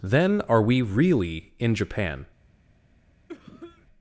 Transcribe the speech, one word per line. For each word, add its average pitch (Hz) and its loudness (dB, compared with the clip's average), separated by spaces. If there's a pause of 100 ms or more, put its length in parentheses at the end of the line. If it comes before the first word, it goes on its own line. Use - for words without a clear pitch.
"Then 175 2
are 113 4
we 123 2
really 101 -2
in 117 0
Japan?" 87 -6 (1800)